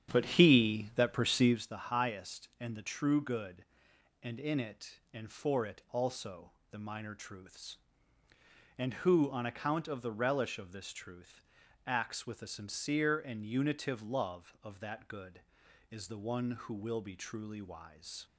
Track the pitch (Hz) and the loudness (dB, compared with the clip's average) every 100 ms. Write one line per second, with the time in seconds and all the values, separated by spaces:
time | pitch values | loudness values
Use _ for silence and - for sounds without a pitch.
0 | - 127 107 - 175 127 110 110 107 - | 4 2 4 10 12 12 8 0 -2 2
1 | 120 - 113 - 123 117 - 104 - 123 | 2 4 0 6 6 6 -2 -10 -2 0
2 | 123 101 92 - - _ 120 107 - - | 0 -4 -10 -14 -18 _ -8 -6 -8 -2
3 | 147 147 143 120 98 90 - _ _ _ | 2 2 2 -4 -4 -12 -20 _ _ _
4 | _ _ 120 117 147 151 110 101 - - | _ _ -8 -6 -2 -2 -2 -8 -18 -18
5 | _ 117 110 - 151 135 104 98 _ 123 | _ -14 -12 -4 0 0 0 -8 _ -2
6 | 131 - 107 87 90 _ _ 104 104 107 | -2 -2 -10 -12 -16 _ _ -10 -8 -8
7 | 107 104 - 98 92 - - - _ _ | -8 -12 -12 -14 -16 -16 -16 -16 _ _
8 | _ _ _ - - - - - 127 - | _ _ _ -20 -20 -20 -20 -4 -4 0
9 | 180 175 143 131 120 - 147 160 160 135 | 4 6 6 2 -4 -2 0 0 -2 -4
10 | 117 107 123 143 113 - 95 95 - - | -4 0 2 2 0 -4 -10 -12 -12 -14
11 | - 87 87 - _ - - _ - 123 | -14 -16 -18 -20 _ -20 -20 _ -2 -2
12 | 110 - - 110 107 - 101 - - 151 | -2 -8 -8 -10 -10 -10 -10 -6 -2 2
13 | 151 151 139 110 107 123 147 147 - 120 | 2 0 -4 -8 -2 0 0 0 -4 -4
14 | 107 131 98 90 80 - 110 98 107 113 | -4 -2 -2 -6 -16 -16 -16 -12 -10 -10
15 | - 104 92 85 _ _ - - _ 110 | -12 -14 -14 -18 _ _ -20 -20 _ -14
16 | 92 107 107 123 123 117 - 107 113 113 | -10 -8 -4 -2 -2 -4 -8 -6 -4 -4
17 | 101 92 - 113 107 107 92 82 82 78 | -6 -12 -10 -8 -8 -10 -10 -14 -16 -16
18 | 80 - - | -14 -14 -14